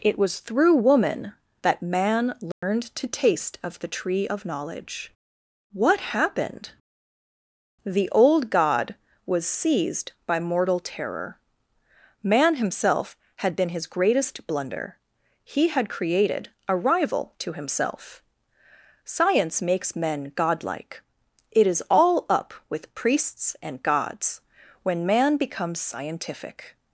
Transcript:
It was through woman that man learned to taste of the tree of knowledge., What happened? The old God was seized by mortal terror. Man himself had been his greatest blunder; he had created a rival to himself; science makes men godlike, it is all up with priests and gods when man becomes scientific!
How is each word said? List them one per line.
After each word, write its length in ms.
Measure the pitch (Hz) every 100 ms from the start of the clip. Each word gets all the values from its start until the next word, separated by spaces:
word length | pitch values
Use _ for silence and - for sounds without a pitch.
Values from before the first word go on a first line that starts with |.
It 160 | 214 196
was 220 | 190 -
through 360 | - 226 330 311
woman 560 | 220 277 180 - 202 - _ _
that 220 | 180 -
man 500 | 175 185 196 226 247 -
learned 420 | 165 - 185 220 233
to 120 | - 254
taste 520 | - 247 160 - -
of 180 | 180 -
the 80 | 170
tree 400 | - 185 185 196
of 180 | 202
knowledge., 680 | 175 143 147 180 - - - _ _ _ _ _ _
What 260 | 190 247 403
happened? 720 | - 220 302 - - - - - _ _ _ _ _ _ _ _ _ _
The 240 | 202 185 196
old 380 | - 262 320 226
God 460 | 185 156 127 120 - _ _ -
was 180 | 175
seized 680 | 170 - 320 254 170 - - _
by 140 | - 165
mortal 400 | 170 175 185 180
terror. 600 | - - 123 85 92 - _ _ _ _ _ _ _ _
Man 320 | 196 226 320
himself 600 | 285 208 - 202 151 - - _ -
had 180 | 190
been 140 | 165 175
his 160 | 170
greatest 640 | - 180 190 247 269 - -
blunder; 500 | 147 135 - 53 - _ _ _ _
he 240 | - 269 320
had 200 | 294 214
created 600 | - 170 175 202 - - _ -
a 80 |
rival 600 | 185 226 349 285 92 - _
to 160 | -
himself; 680 | 165 143 - 135 - - - _ _ _ _ _ - _ _
science 560 | - - 349 320 160 -
makes 360 | 175 185 - 170
men 360 | 165 147 139
godlike, 680 | 160 165 160 - - - - _ _ _ _ _
it 140 | 226 196
is 180 | 170 -
all 340 | 233 349 349 -
up 240 | 180 - - _
with 240 | 160 -
priests 600 | - 233 294 - - - -
and 200 | 156 127
gods 580 | - 147 - - - - _ _ - _
when 240 | 185 170 175
man 300 | 220 277 294
becomes 420 | 254 - 170 170
scientific! 1000 | - 120 147 165 - 147 - - - _ _